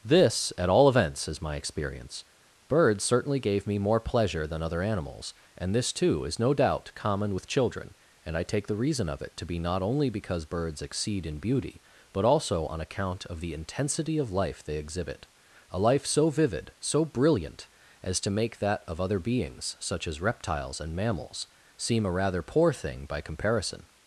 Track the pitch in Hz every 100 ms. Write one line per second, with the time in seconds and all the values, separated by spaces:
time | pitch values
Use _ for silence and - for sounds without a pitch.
0 | 110 170 160 - - - 90 101 139 123
1 | 82 69 - 78 78 73 - - 71 65
2 | 62 - - _ _ _ _ 151 147 101
3 | - 123 139 139 107 101 104 101 101 113
4 | - 120 104 85 78 80 80 85 101 104
5 | 71 - - - - - 92 113 123 -
6 | 180 82 67 - 120 143 120 78 - -
7 | 107 98 104 92 - - 113 - - -
8 | _ _ 87 80 87 107 - 104 135 135
9 | 85 71 - - 82 85 85 92 92 143
10 | 139 104 - 87 78 87 82 76 73 -
11 | - 101 82 76 98 135 - - _ -
12 | _ 98 110 160 - 90 76 80 80 -
13 | 95 92 - 85 85 76 78 - 143 -
14 | 156 156 123 95 82 - - 76 76 85
15 | 73 - - _ _ - _ 90 110 139
16 | - - 160 139 147 78 - _ - 143
17 | 160 117 151 127 76 - - _ - -
18 | 92 92 104 101 113 - 101 104 - 82
19 | 92 101 98 123 73 64 - - - 92
20 | - 78 98 - - 76 67 - 80 85
21 | 113 85 - - - _ _ - - 117
22 | 101 87 98 90 - 151 170 131 76 62
23 | 69 76 - 80 101 113 - - - _